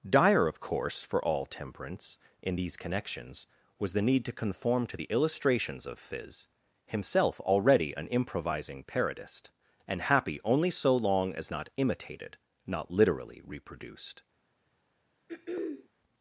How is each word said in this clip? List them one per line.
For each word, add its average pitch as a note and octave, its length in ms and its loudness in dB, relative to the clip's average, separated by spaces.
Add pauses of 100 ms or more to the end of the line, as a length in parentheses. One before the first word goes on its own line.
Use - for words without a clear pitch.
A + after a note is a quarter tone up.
Dire C#3+ 380 6
of D#2 120 -2
course D2 440 -4
for - 200 0
all D2 220 0
temperance C#2 720 -10 (240)
in F#2 160 0
these F2 220 -4
connections E2+ 720 -6 (320)
was F#2 140 -2
the G#2 80 2
need B2 240 4
to - 80 -4
conform A#2 540 0
to - 100 -10
the D#2 160 -8
illustrations B2+ 760 0
of A#2+ 140 -10
Phiz, - 480 -10 (380)
himself G#2+ 560 0
already G2 540 4
an D#2+ 120 -6
improvising D#2 760 -2
parodist - 680 -6 (380)
and F2+ 140 -4
happy B2 420 2
only D3 260 2
so C3+ 260 2
long F#2+ 380 2
as - 180 -6
not D2+ 260 -6
imitated, - 600 -2 (280)
not E2+ 240 -4
literally C2+ 560 4
reproduced. - 760 -14 (2000)